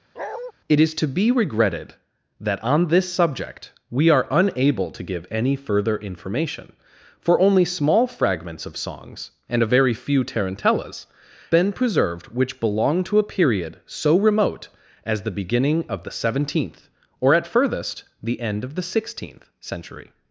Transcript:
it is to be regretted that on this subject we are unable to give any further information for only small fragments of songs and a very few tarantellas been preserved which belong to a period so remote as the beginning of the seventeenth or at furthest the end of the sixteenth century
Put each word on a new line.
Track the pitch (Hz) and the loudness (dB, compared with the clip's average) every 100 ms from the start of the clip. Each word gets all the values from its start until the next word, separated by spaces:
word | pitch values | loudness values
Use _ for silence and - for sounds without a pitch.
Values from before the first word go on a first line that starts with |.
| _ - 415 - 494 _ _ | _ -12 -10 -10 -12 _ _
it | 147 | 2
is | 156 - | 2 0
to | 147 | -4
be | 139 214 | 0 2
regretted | 254 175 110 104 82 78 _ _ _ _ _ | 2 0 2 0 0 -10 _ _ _ _ _
that | 104 98 | -4 -2
on | 113 151 170 | 0 2 4
this | 175 185 | 2 2
subject | - 165 135 67 - - _ _ | 0 0 0 -10 -12 -20 _ _
we | 120 165 | 2 4
are | 139 - | 4 2
unable | 143 196 127 139 110 87 | 2 2 2 2 2 -4
to | - | -6
give | 90 87 85 | -6 -6 -4
any | 110 123 139 | -2 0 -2
further | - 104 104 107 | 0 0 0 -2
information | 104 90 95 113 160 - - _ _ _ - _ | -6 -8 -6 -4 -4 -8 -16 _ _ _ -20 _
for | - 175 | 0 4
only | 196 196 175 | 6 6 2
small | - 147 196 247 | 0 2 2 0
fragments | - 117 90 85 80 85 | 0 0 0 -6 -10 -10
of | 80 | -8
songs | - 76 82 87 - _ _ | -10 -10 -14 -16 -18 _ _
and | 120 | 0
a | 110 | 4
very | 127 131 | 4 4
few | 117 - 143 | 0 0 0
tarantellas | 123 117 95 98 208 180 78 - - _ _ - - | 0 -2 -4 0 0 0 -4 -14 -20 _ _ -20 0
been | 165 196 | 2 2
preserved | 202 247 170 92 87 - | 0 0 2 0 -2 -6
which | 120 131 - | -2 -2 0
belong | 113 104 123 170 | -2 2 2 0
to | 180 208 | 2 0
a | 208 | 0
period | - 151 101 82 - _ | 0 2 2 -2 -10 _
so | - 147 180 | -2 2 4
remote | 214 208 151 - - _ _ _ | 4 4 0 -2 -14 _ _ _
as | - 107 | -4 -2
the | 104 | -2
beginning | 95 90 120 139 160 - | -4 0 0 2 0 -2
of | 95 | -6
the | 92 | -8
seventeenth | - 113 123 147 165 98 - _ _ _ _ | -4 -2 -2 -2 -2 -4 -8 _ _ _ _
or | 131 | 2
at | 165 165 | 2 2
furthest | 233 269 92 - - _ _ | 0 2 -2 -6 -12 _ _
the | 110 120 | -6 -4
end | 117 104 | -2 -4
of | 127 | -4
the | 160 | -6
sixteenth | 180 226 220 - 76 64 _ _ | -2 -4 -4 -12 -14 -14 _ _
century | - 87 - - - _ _ | -10 -10 -10 -16 -18 _ _